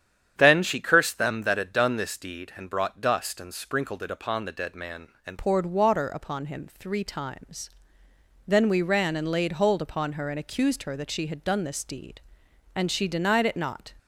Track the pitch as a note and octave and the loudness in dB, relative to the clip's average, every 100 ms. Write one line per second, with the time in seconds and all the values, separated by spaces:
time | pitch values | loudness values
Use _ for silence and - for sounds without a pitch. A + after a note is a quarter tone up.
0 | _ _ _ - C#3+ D#3+ F3+ B2+ - E3 | _ _ _ 8 8 8 4 -4 4 4
1 | - - A#2 A2+ G#2+ G2+ F#2+ A#2+ B2 A#2 | 4 -2 -2 0 0 0 0 2 2 2
2 | F#2 - F#2 F2 F2+ - F#2 F#2+ G2 - | -4 -6 -10 -12 -12 -14 -6 -2 -2 0
3 | B2 A2+ - - F2+ - - C3+ C3+ G2 | 0 0 -2 -10 -12 -12 -4 -4 -4 -8
4 | F2+ F#2 - A2+ G2 E2+ F2 F2 E2+ E2+ | -8 -6 -4 -4 -4 -6 -8 -8 -10 -12
5 | E2 _ - F#2 G3+ F#3+ F3+ F#3 A3 F#3+ | -16 _ -14 -6 0 0 0 2 2 2
6 | C#3+ - - C#3+ C#3+ C3+ - - F#3 G#3 | -2 -8 -8 -8 -8 -10 -12 -16 -6 -6
7 | G3 - C#3 - - - - - _ _ | -4 -8 -8 -10 -16 -14 -14 -16 _ _
8 | - _ _ _ - G3+ A3 F#3 F3 G3 | -20 _ _ _ 2 4 6 4 4 2
9 | F3 D#3 D#3+ E3 E3+ D#3 G3+ F#3+ D#3 D#3 | 2 0 0 0 0 4 4 4 -2 -4
10 | D3+ D3 C#3+ D3 - - C4+ - - C#3 | -4 -4 -4 -6 -6 0 0 0 -6 -8
11 | D3 - D#3 D3+ F#3 G3+ D#3 - - C3 | -6 -4 -4 -4 -2 0 -2 -6 -8 -10
12 | B1+ - - - _ _ - F#3+ F3+ - | -12 -18 -20 -20 _ _ -10 -2 -2 0
13 | F#3+ E3 F#3 A3+ A3+ - D3 - - - | 0 0 2 4 2 0 -6 -6 -16 -20